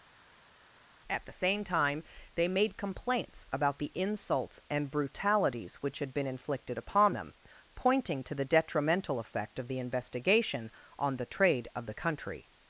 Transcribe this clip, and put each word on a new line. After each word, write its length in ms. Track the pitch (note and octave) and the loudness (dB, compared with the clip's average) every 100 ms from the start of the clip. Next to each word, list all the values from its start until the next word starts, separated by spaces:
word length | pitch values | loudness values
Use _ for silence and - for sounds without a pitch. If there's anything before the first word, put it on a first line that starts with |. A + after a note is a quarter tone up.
| - - - - - - - - - - - | -20 -20 -20 -20 -20 -20 -20 -20 -20 -20 -6
At 180 | F#3+ - | -6 -6
the 40 | |
same 320 | - F#3 G#3 | 0 0 2
time 400 | G3+ F3 C#3+ D3 - - - | 0 2 2 0 -8 -20 -8
they 140 | - F3 | 0 2
made 300 | F#3+ G#3+ - | 4 2 0
complaints 680 | G3 F#3 - B3 C#3 - - | -6 -4 -2 -2 -2 -8 -6
about 240 | C3+ C#3+ C#3+ | 0 0 0
the 140 | D3 | -6
insults 680 | - G3 G#3 - C#3+ G2 - - | -2 -2 -2 0 0 0 -8 -4
and 200 | D3 C#3+ | -2 0
brutalities 880 | D3 C#3 - G3+ G#3 D#3+ A#2+ F2 - | 0 -2 -2 2 4 2 0 -8 -4
which 220 | C#3+ - | -4 -4
had 140 | C#3 | -4
been 140 | C#3+ C#3 | -2 -2
inflicted 500 | B2+ - C3+ - B2 | -4 -4 -4 -2 -6
upon 380 | - G3+ G#3 | 0 4 4
them, 220 | A#2+ D#2 - - - - | 4 -6 -14 -20 -20 -18
pointing 480 | - B3+ C4+ B3+ C3+ | 0 2 2 0 -4
to 120 | - C#3+ | -4 -4
the 80 | |
detrimental 760 | C#3 D#3+ - D#3 D3 F3+ F#3+ B2+ | 4 4 4 0 2 0 0 -4
effect 400 | A2 A2+ G#2+ - | -2 -6 -4 -8
of 80 | A#2+ | -6
the 120 | C3 | -4
investigation 920 | B2 B2+ - B2+ F3 A3 A3+ B2 A2 - - - | -2 -4 -2 -2 2 2 2 -4 -8 -14 -20 -2
on 180 | C#3 B2+ | -2 -2
the 80 | |
trade 440 | A#2+ - F#3+ C3 A#2 | -6 2 2 2 -2
of 120 | - A2+ | -8 -8
the 80 | |
country. 560 | - E3 D3+ - D#2 - - | -4 -2 -2 -6 -10 -12 -20